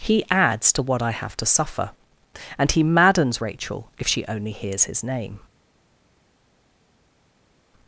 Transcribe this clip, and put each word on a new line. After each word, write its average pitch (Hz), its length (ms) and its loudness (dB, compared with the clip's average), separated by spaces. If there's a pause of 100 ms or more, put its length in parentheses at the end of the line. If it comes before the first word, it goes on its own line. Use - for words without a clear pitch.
He 220 260 2
adds 151 420 4
to 139 100 -2
what 127 200 0
I 117 100 0
have 104 240 -8
to 117 100 -6
suffer; - 460 0 (640)
and 143 140 2
he 160 120 4
maddens 170 580 4
Rachel 104 580 -8
if - 80 -6
she - 200 -2
only 107 260 -6
hears 98 320 -4
his - 180 -4
name. 113 380 -6 (2500)